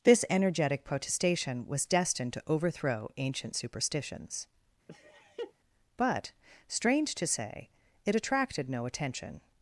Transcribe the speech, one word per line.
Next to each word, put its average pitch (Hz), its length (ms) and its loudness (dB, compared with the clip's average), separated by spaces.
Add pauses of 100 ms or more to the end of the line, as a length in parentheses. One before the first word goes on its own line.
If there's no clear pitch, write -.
This 240 280 10
energetic 170 520 2
protestation 139 840 -2
was - 180 -2
destined 175 480 0
to - 140 -8
overthrow 151 680 0
ancient 131 380 -4
superstitions; - 920 -6 (1500)
but, 226 380 -2 (340)
strange 285 480 0
to 165 120 -2
say, - 420 -6 (360)
it 208 120 2
attracted 254 520 -2
no 123 160 -2
attention. 123 580 -6 (180)